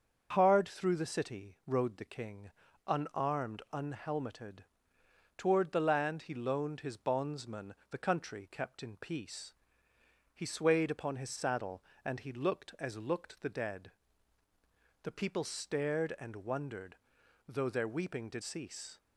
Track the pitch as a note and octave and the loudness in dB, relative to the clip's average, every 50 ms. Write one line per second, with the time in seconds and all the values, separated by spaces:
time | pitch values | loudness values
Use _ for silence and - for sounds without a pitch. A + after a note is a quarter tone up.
0 | _ _ _ _ _ _ - G3 F#3 F#3+ G3 G3+ F#3+ - - - - F#3 F3+ D#3 | _ _ _ _ _ _ 6 8 10 10 10 8 6 2 -6 0 2 2 4 4
1 | D#3+ - - E3+ D3+ - B2 G2 G2+ G2+ F#2 _ _ C3+ C3 C3 B2+ A#2+ G#2 - | 0 -2 0 -2 -2 -2 -6 -10 -10 -14 -18 _ _ 2 4 4 4 2 -2 -6
2 | A2 _ - - A#2 G#2+ G2+ G2+ G2+ G2 _ _ - - _ _ _ - D3+ D3 | -12 _ -8 -8 -8 -8 -10 -12 -14 -16 _ _ -20 -20 _ _ _ -2 0 0
3 | D3+ D3+ - - C#3 C#3+ D3 D3 C3 A2 A2 G#2 - _ - C#3+ C#3+ D3 C3+ - | 0 -2 -2 0 0 2 2 0 -2 -4 -6 -10 -10 _ -6 -4 -4 -4 -6 -6
4 | - D#3+ D3+ D3+ C3+ A2+ - - A#2 G#2 G2 F#2+ - _ _ _ _ _ _ _ | -4 -4 -2 -2 -2 -4 -8 -10 -14 -12 -14 -16 -20 _ _ _ _ _ _ _
5 | _ _ _ _ _ _ _ - - F#3 F#3+ F#3+ F#3+ E3 - E3+ D#3 D#3+ D3+ D3 | _ _ _ _ _ _ _ 0 4 6 6 6 6 4 2 4 6 6 6 6
6 | D3 D3+ D#3 D#3+ - - D3 B2 A#2+ B2+ C3+ C#3+ D3 D3+ D3+ C#3+ - C#3 A2+ - | 4 0 -2 -4 -6 -6 -6 -2 0 2 2 2 0 -2 -4 -4 -6 -8 -8 -2
7 | _ C#3 B2+ C3 C#3 D3 D3+ C#3 A#2+ A#2 A2 G#2 G2+ G2 - _ _ _ - C3+ | _ 2 2 2 2 -2 -4 -6 -8 -8 -8 -8 -8 -10 -14 _ _ _ -10 -2
8 | - F#3+ F3+ E3 - - - G#2 G2 - - - C3+ - _ - - A#2 G#2 - | 2 2 2 2 0 -6 -10 -10 -10 -10 -4 -6 -6 -6 _ -12 -12 -12 -10 -12
9 | - - E3 C#3+ G2+ - - - - - _ _ _ _ _ _ _ _ _ _ | -6 -4 -4 -4 -4 -8 -12 -12 -12 -14 _ _ _ _ _ _ _ _ _ _
10 | _ _ _ _ _ _ _ - F3 - - - D#3 D#3+ D#3+ E3 D#3+ D3+ D3+ - | _ _ _ _ _ _ _ -8 -6 -6 -4 4 6 8 8 8 6 2 0 -2
11 | - C#3+ C#3 C3 C3+ - - - - C3+ B2+ A#2+ G#2+ F#2+ F#2 F#2 _ - - - | -2 -4 -4 -4 -6 -6 -4 0 2 2 2 2 0 -4 -6 -8 _ -20 -20 -8
12 | _ C#3 B2+ A#2+ - C#3 A#2+ A#2+ C3+ F3+ - - - - - - C#3+ C3 G#2 A2 | _ -4 -4 -4 -6 -8 -8 0 0 0 0 0 -10 -20 -8 -6 -6 -6 -6 -6
13 | G#2+ C3 E3+ E3+ - - - _ - C3+ - C3 A#2 G#2+ G2 F#2 F2+ F#2 _ _ | -2 -2 -2 -2 -4 -16 -14 _ -8 -6 -2 -2 -2 -2 -4 -6 -12 -18 _ _
14 | _ _ _ _ _ _ _ _ _ _ _ _ _ _ _ _ _ _ _ _ | _ _ _ _ _ _ _ _ _ _ _ _ _ _ _ _ _ _ _ _
15 | - D#3 - - G3+ F#3+ - F#3+ D3+ - - - - _ D#3 C#3+ D3 D3 D3+ D#3 | -8 -8 -4 -2 -4 -2 0 -2 -2 -2 -6 -8 -6 _ -2 0 2 2 2 0
16 | D#3+ D#3 - - B2 A#2 G#2+ G#2 F#2+ A2 B2+ C#3 D3 C#3 A#2+ F#2+ F#2+ F#2 - _ | 0 -2 -4 -8 -8 -10 -10 -8 -4 -2 -2 -2 -2 -6 -8 -8 -10 -12 -16 _
17 | _ _ _ _ _ _ _ _ _ - A#2+ C#3 C3+ B2+ G#2 B2 A#2 A2 A#2 D#3+ | _ _ _ _ _ _ _ _ _ -6 -2 0 0 2 2 2 0 2 0 -2
18 | F3+ B2 - B2 A2+ G#2+ - A#2 G#2+ - - - A2+ - - - - - - - | -2 -2 -4 -6 -6 -6 -8 -8 -8 -6 -8 -8 -8 -8 -12 -14 -14 -14 -16 -20
19 | _ _ _ | _ _ _